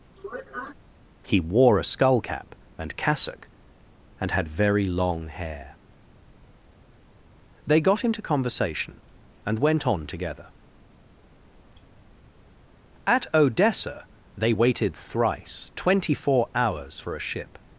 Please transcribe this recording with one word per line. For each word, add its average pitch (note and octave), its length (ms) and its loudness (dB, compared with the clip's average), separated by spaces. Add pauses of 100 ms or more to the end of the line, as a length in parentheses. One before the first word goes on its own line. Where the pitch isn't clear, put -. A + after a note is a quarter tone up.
(1200)
He G2 140 2
wore G2+ 400 4
a D#2+ 40 -2
skull C3 380 2
cap - 340 -10 (240)
and D#2+ 200 -8
cassock, - 520 -2 (680)
and F#2 120 -2
had F2+ 160 0
very G2+ 380 2
long F2 420 -2
hair. D#2 500 -10 (1900)
They D3+ 140 4
got F#3+ 240 2
into A3+ 180 0
conversation B2 800 -2 (460)
and A2 120 0
went D3 300 2
on E2+ 180 0
together. E2 420 -8 (2500)
At - 280 2
Odessa D#3 720 2 (300)
they A2+ 160 2
waited A2+ 460 2
thrice - 800 -4
twenty F3+ 380 0
four C3 420 0
hours D#2+ 420 -2
for - 180 -6
a D2+ 120 -8
ship. - 320 -10 (220)